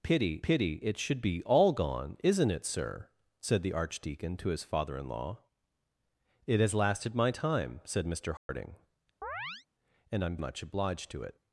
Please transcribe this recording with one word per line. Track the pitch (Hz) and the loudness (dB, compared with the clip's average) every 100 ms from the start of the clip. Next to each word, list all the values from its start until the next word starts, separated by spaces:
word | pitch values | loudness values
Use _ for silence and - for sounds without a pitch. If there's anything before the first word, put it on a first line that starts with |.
"Pity | - 160 95 78 | 2 2 2 0
pity | - 160 90 76 | 2 2 2 0
it | 110 101 | -2 -2
should | - 135 | -2 0
be | 110 85 | 2 0
all | 95 131 196 | 4 6 6
gone; | 127 78 62 71 - | 4 0 0 -6 0
isn't | 175 196 127 | 2 4 2
it, | 82 | 2
sir?" | - - 60 50 - _ _ _ | -2 -4 -4 -6 -14 _ _ _
said | - 104 | 0 2
the | 90 | 2
archdeacon | 82 82 - - 73 85 90 | -2 -2 -4 -6 -4 -4 -2
to | 101 | -2
his | 80 | -2
father | - 80 76 67 | -2 -2 -2 -6
in | 67 | -6
law. | 58 67 113 _ _ _ _ _ _ _ _ _ _ - | -6 -6 -8 _ _ _ _ _ _ _ _ _ _ 0
"It | 110 | 4
has | 107 | 6
lasted | 107 101 101 117 | 4 2 2 -2
my | 120 120 | 2 2
time," | 123 156 147 65 60 | 2 0 0 -2 -8
said | - 101 | -4 -2
Mister | 82 85 - | 0 -2 -4
Harding, | 78 - 65 50 - _ _ _ _ 466 659 988 - _ _ _ _ _ | -6 -6 -8 -8 -16 _ _ _ _ -8 -6 -8 -10 _ _ _ _ _
"and | 107 | -2
I'm | 87 85 | -2 -4
much | 71 - | -6 -8
obliged | 82 98 98 87 - | -6 -2 -2 -2 -6
to | 71 | -8
it. | 50 _ _ | -8 _ _